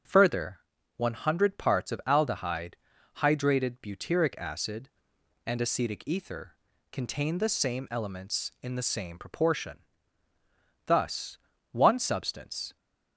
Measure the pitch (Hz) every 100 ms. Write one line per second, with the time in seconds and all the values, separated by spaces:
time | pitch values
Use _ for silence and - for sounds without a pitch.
0 | - 190 190 95 82 95 _ _ _ -
1 | 120 117 - 170 202 - 131 95 - 110
2 | - 147 139 101 87 82 87 - _ _
3 | _ - 147 151 143 139 127 123 104 98
4 | - 175 160 - 85 87 - 107 135 _
5 | _ _ _ _ - 120 120 - 117 104
6 | 127 185 - 82 71 _ _ _ _ -
7 | 123 - 147 175 214 - 131 127 131 120
8 | 104 92 95 - - _ 127 127 - -
9 | 87 85 - - 165 156 - - _ _
10 | _ _ _ _ _ _ _ _ - 170
11 | 85 - - - _ _ _ 117 147 247
12 | - 98 - 87 - - - _ _ _
13 | _